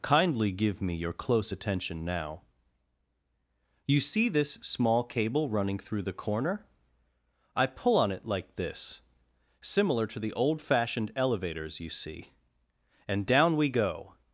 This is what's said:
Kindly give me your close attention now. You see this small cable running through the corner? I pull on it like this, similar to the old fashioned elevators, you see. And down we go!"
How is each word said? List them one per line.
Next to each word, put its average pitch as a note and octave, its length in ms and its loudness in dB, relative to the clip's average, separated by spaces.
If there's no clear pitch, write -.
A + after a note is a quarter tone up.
Kindly C#3+ 500 4
give G2 300 0
me F2+ 140 0
your E2+ 180 -4
close A2+ 400 0
attention F2 540 -4
now. E2 360 -4
You C#3+ 140 4
see A3+ 300 0
this D3 320 0
small A#2 420 2
cable A#2+ 460 -2
running G2 280 0
through G2+ 260 -4
the F#2 100 -4
corner? C3 520 -4
I C3 100 4
pull A3 320 2
on G#2 140 4
it - 140 -6
like G2 300 -4
this, - 460 -6
similar D3 460 2
to G#2+ 140 -8
the G#2+ 140 -2
old D3 280 0
fashioned A#2 540 0
elevators, F2 640 -2
you E2 100 -8
see. D#2+ 420 -8
And G2+ 180 -2
down D3+ 300 4
we D3+ 140 2
go!" G2 440 -2